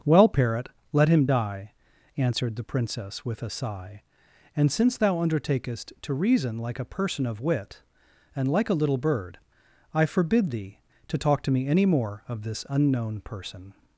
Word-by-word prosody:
"Well, 175 +8 +9
parrot, 120 -3 0 0.2
let 150 +1 +5
him 155 -5 +6
die," 105 -6 -1 0.4
answered 125 -3 0
the 120 - -6
princess, 115 -4 -5
with 115 -2 -6
a 115 - -5
sigh; 105 -3 -8 0.5
"and 145 -1 +3
since 240 - +3
thou 200 -6 +2
undertakest 145 -7 -2
to 145 - -4
reason 155 - +1
like 120 +2 -6
a 130 - -4
person 180 -4 -3
of 115 -2 -6
wit, 135 - -3 0.5
and 135 -1 -1
like 210 +10 +1
a 200 - +3
little 150 -3 +1
bird, 120 - -2 0.5
I 160 0 +4
forbid 185 - +2
thee 105 -2 -8 0.3
to 155 -2 -2
talk 145 0 +2
to - - -1
me 130 0 +1
any 180 +7 +4
more 115 - +1
of 115 -3 -7
this 110 -1 -6
unknown 130 -7 +1
person." 95 -1 -12
130 Hz, 170 wpm, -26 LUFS, 110-155 Hz, 0.5 s, Well